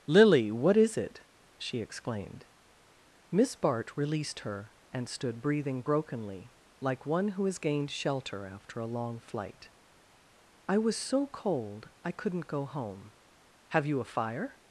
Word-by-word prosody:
"Lily, 155 - +10
what 160 - +5
is 220 0 +7
it?" - - -5 0.3
she - - -3
exclaimed. - - -8 0.8
Miss 240 +8 +4
Bart 115 -1 0
released 150 0 -2
her, 105 0 -8 0.2
and 125 -1 -5
stood 115 -2 -5
breathing 145 -3 -1
brokenly, 120 - -2 0.3
like 130 0 -2
one 175 +8 +2
who 200 -1 -2
has 190 -2 -1
gained 145 -2 0
shelter 130 -10 -3
after 100 +5 -12
a 115 - -4
long 120 0 -5
flight. - - -10 1.0
"I 195 +4 +4
was 220 -1 +2
so 275 +2 +1
cold, 120 - -4
I 175 - -3
couldn't 180 -2 -4
go 145 -2 -3
home. 105 -5 -9 0.5
Have 160 -3 +3
you 145 -2 +1
a 120 - -4
fire?" 115 - -4
140 Hz, 145 wpm, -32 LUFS, 115-175 Hz, 1.0 s, Lily